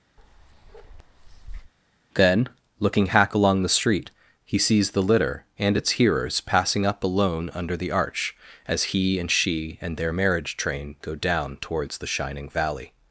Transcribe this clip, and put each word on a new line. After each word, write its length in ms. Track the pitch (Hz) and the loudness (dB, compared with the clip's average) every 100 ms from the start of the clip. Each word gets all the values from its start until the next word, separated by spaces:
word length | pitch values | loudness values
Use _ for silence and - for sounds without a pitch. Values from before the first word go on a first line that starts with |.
| _ - - - - - - - - - - _ - - - - - _ _ _ _ | _ -20 -20 -20 -20 -20 -20 -20 -20 -20 -20 _ -20 -18 -10 -10 -10 _ _ _ _
Then, 340 | - 92 95 123 - _ _ | 4 6 6 0 -6 _ _
looking 280 | 101 - 95 | 0 2 4
hack 280 | 110 101 | 6 6
along 280 | 107 98 95 | 4 4 4
the 80 | 92 | 2
street, 400 | - 120 92 - _ _ _ | 0 2 0 -2 _ _ _
he 140 | _ 104 | _ -2
sees 340 | - 107 98 | 4 4 4
the 100 | 101 | 0
litter 440 | 95 113 71 71 _ - | 2 2 2 -4 _ -4
and 200 | 101 104 | 0 0
its 140 | - | -2
hearers 480 | - 117 71 76 - | 2 2 2 -2 -6
passing 460 | - 95 95 104 98 | 0 0 2 0 -2
up 180 | - | -2
alone 480 | 95 92 98 82 82 | -2 2 0 0 -6
under 240 | 87 85 85 | -6 -6 -4
the 140 | 87 | -2
arch, 420 | 95 69 - - - - - - | -2 -2 -4 -6 -8 -20 -18 -4
as 280 | 82 - 98 | -4 0 0
he 240 | 95 92 | 2 0
and 100 | 87 | 0
she 480 | - 98 80 80 78 | 0 0 -2 -6 -8
and 160 | 87 80 | -8 -4
their 160 | 82 | -4
marriage 460 | 87 98 85 71 | 0 0 0 -4
train 400 | - 85 71 71 73 | -6 -6 -6 -10 -10
go 140 | - | -10
down 420 | 78 87 85 69 69 | -4 -2 -2 -4 -10
towards 400 | - 82 73 - | -6 -4 -4 -8
the 100 | 85 | -6
shining 420 | - 71 71 71 | -6 -6 -8 -6
valley. 440 | 85 78 69 - _ _ | -2 -2 -4 -10 _ _